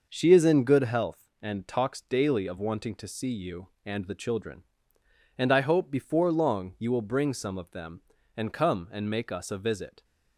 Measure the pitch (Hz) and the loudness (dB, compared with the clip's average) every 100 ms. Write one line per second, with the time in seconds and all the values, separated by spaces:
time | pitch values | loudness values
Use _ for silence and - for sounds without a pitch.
0 | _ - 160 180 160 151 120 143 123 117 | _ 0 8 8 8 4 6 4 4 -2
1 | 95 - _ _ 104 101 90 - 131 - | -4 -8 _ _ -8 -6 -4 -2 -2 -4
2 | _ 127 147 120 90 92 104 107 120 101 | _ 0 2 0 -2 -4 -4 -4 -6 -10
3 | 104 - 131 113 90 87 95 _ 104 101 | -12 -8 -6 -6 -8 -10 -14 _ -8 -6
4 | 92 98 - 113 90 71 _ _ _ _ | -6 -6 -4 -4 -4 -16 _ _ _ _
5 | _ _ _ - 127 135 135 175 156 135 | _ _ _ -4 2 2 4 0 0 -6
6 | - 156 175 160 156 104 92 - 113 123 | 0 0 2 2 0 0 -4 -6 -2 -2
7 | 104 127 147 123 107 95 85 92 82 87 | 0 -2 -2 -4 -8 -8 -10 -12 -12 -16
8 | _ _ _ - 110 - 165 107 87 104 | _ _ _ -8 -8 0 0 0 -6 -6
9 | 104 107 - 90 - 101 107 101 85 - | -4 -4 -6 -10 -8 -4 -2 -4 -8 -16
10 | _ _ _ | _ _ _